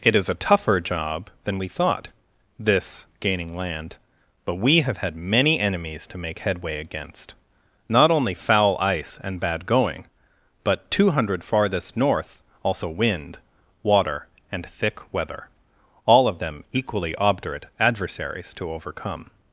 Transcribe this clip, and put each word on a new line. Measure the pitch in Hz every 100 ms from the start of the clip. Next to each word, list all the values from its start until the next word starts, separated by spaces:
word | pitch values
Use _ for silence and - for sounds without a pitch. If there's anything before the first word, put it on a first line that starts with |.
It | 120
is | 104 92
a |
tougher | 87 - 202 - 95
job | 87 85 78 80 104 _
than | - 98
we | 92
thought, | - 175 - - _ _ _ _ -
this | 107 95 - - - _
gaining | 101 92 82 85
land, | 92 80 82 - _ _ _ _
but | -
we | 87 120 165
have | 131 107
had | 92 80
many | 90 113 147 160
enemies | 104 90 82 80 -
to | 90
make | 85 82
headway | 104 90 87 76
against, | 78 78 76 - - - _ _ _ _ -
not | 117 156
only | 160 117
foul | 90 - 107 104 95
ice | 95 87 - -
and | 98 90
bad | 87 82 -
going, | 123 101 - - _ _ _ _ _
but | - 95 _
two | - 202
hundred | 147 104 90
FARTHEST | - 107 104 92 - 113
NORTH | 139 92 - - _ _
also | 98 95 87
wind, | 82 113 87 71 - _ _ _ _
water, | 104 101 82 73 - _ _
and | 110
thick | 104 - 107 - -
weather, | 92 80 - - _ _ _ _ _ -
all | 120 123
of | 85
them | 82 76 -
equally | 127 127 107 82 80
obdurate | 101 95 82 73 - -
adversaries | 117 110 90 - 73 - -
to | - 87
overcome. | 80 78 - 104 76 - _ _